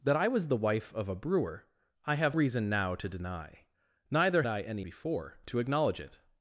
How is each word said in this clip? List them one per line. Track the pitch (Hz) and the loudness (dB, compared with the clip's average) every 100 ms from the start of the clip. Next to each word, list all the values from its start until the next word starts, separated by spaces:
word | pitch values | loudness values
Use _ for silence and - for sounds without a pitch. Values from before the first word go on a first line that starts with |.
That | 131 | 2
I | 147 208 | 2 2
was | 254 160 | 2 2
the | 120 | 2
wife | 107 110 - | 4 2 -2
of | - 98 | -6 -4
a | |
brewer, | 92 147 185 95 80 _ _ _ _ | -4 0 0 0 -6 _ _ _ _
I | - | -4
have | 147 156 | 0 2
reason | 156 139 120 104 | 4 2 2 0
now | 104 95 90 | 2 0 -2
to | 98 | -6
deny, | 90 90 87 78 - _ _ _ _ _ | -6 -6 -8 -10 -18 _ _ _ _ _
neither | 151 185 175 123 | 0 4 2 2
I | 107 | -2
any | 107 107 | -4 -6
before | 82 - 160 151 71 - | -8 -8 -4 -4 -6 -16
to | - 120 | -4 -2
acknowledge | 123 147 143 - | 0 0 0 -2
it. | 69 - _ _ | -10 -18 _ _